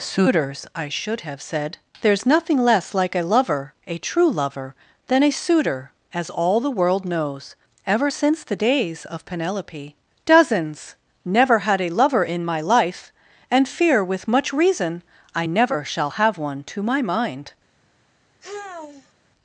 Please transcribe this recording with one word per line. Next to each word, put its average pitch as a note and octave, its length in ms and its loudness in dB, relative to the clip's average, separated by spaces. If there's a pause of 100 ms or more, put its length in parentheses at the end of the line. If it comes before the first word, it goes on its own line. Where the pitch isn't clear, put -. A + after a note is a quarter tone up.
suitors F3+ 720 0
I D3+ 140 -6
should A3 320 -6
have C#3+ 200 -12
said. D3+ 360 -6 (240)
There's G3+ 240 2
nothing D4 360 2
less A#3 320 2
like F#3 220 0
a F3 80 0
lover, E3+ 500 0 (140)
a E3+ 100 -6
true E4+ 320 2
lover, C#3 460 -4 (320)
than C4 160 4
a D4 80 4
suitor, F#3+ 600 0 (220)
as F3 160 -4
all F3+ 300 2
the C4+ 120 -2
world F#3 340 0
knows, D3+ 500 -4 (300)
ever A#3 260 0
since D4 360 0
the G3 120 -4
days G#3 480 0
of - 200 -10
Penelope. E3 720 -8 (280)
Dozens! C#4 680 4 (300)
never A3+ 360 4
had F#3+ 200 0
a F3 100 -2
lover A#3 340 2
in F3 200 -4
my E3 160 -2
life! F3+ 500 0 (400)
And C4 160 4
fear, D4+ 380 2
with F#3 240 -4
much C4 240 0
reason, A#3+ 500 0 (320)
I E3+ 120 -2
never F3 400 0
shall D3 280 -4
have G#3+ 260 0
one C#3+ 280 -6
to - 180 -8
my B3+ 180 -2
mind.' F3 540 -4 (1900)